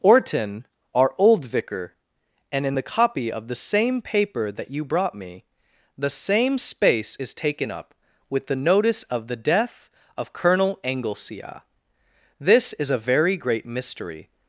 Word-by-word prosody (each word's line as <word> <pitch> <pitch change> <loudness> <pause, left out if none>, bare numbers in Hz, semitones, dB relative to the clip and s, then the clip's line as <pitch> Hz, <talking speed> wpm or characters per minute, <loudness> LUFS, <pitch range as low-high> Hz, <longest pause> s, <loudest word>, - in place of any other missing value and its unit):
Orton, 120 - +3 0.3
our 130 +1 +4
old 210 -6 +5
vicar; 95 -6 -6 0.6
and 140 0 -2
in 135 0 -2
the 135 - -4
copy 230 - 0
of 110 0 -9
the 125 - -6
same 235 - +2
paper 205 - -2
that 100 - -11
you 150 +3 -6
brought 175 +6 -2
me 95 -2 -14 0.5
the 140 +1 -1
same 240 - +2
space 110 - +4
is 135 -3 -3
taken 150 -1 -3
up - - -12 0.4
with 135 0 -4
the 135 - -2
notice 200 +10 +3
of 120 -2 -7
the 125 - -5
death 190 - -1 0.3
of - - -8
Colonel 190 +2 +1
Anglesea. 130 -5 -5 0.8
This 235 - +6
is 145 -2 -1
a - - +2
very 155 - +1
great 115 -10 -3
mystery 120 -10 -4
140 Hz, 155 wpm, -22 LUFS, 120-195 Hz, 0.8 s, This